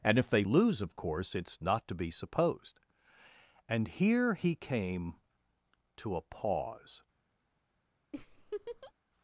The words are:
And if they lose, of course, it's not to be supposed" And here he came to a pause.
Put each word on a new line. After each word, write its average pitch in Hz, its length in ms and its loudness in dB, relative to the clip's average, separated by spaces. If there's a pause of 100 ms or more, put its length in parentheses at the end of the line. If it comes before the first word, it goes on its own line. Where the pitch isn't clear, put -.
And 107 140 6
if 127 120 2
they 107 140 6
lose, 139 400 4
of - 140 -6
course, 87 400 -4
it's - 260 -6
not 95 260 0
to 98 80 -6
be 85 160 -4
supposed" - 680 -4 (880)
And 113 180 2
here 233 480 2
he 170 200 0
came 90 640 -4 (800)
to 101 180 -6
a 82 60 -2
pause. - 800 -6 (2250)